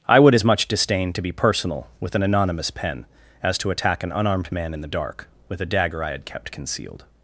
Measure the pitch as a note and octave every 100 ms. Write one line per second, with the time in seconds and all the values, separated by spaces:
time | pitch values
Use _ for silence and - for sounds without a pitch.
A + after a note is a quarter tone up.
0 | - B2 C#3+ A#2+ G#2+ G#2 - G#2+ - F#2+
1 | F#2 F2 F2+ - A#2 - F2+ C#2+ - _
2 | F#2+ G#2+ G2 G2+ F#2+ E2 - - F2 C2
3 | A1 _ _ _ F#2 F#2 G2 F2+ G2 F2
4 | F2+ E2+ G#2+ F#2+ F2+ F2+ E2 D#2 D2+ E2+
5 | C#2+ - - _ _ F2+ F2 F#2+ F2 E2
6 | D#2 C#2 - - - - C#2 - G1+ G1+
7 | - _